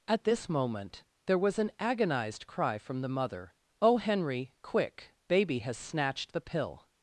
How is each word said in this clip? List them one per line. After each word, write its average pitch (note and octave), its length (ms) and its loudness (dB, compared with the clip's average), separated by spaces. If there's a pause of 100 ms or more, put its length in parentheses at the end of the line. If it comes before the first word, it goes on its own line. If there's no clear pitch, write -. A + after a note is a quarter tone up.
At G#3+ 160 2
this - 260 0
moment A#2+ 540 -2 (220)
there F#3 120 4
was G3 220 2
an G#3+ 200 0
agonized F3 680 -2
cry C3 300 -2
from C3 240 -6
the C3 80 -4
mother. A2 440 -4 (280)
"Oh, A#3 160 6
Henry, D#3+ 640 -2
quick! - 520 -2 (140)
Baby F3 320 2
has A2+ 180 -4
snatched - 580 -4
the E3 80 -4
pill!" A#2 480 -4 (140)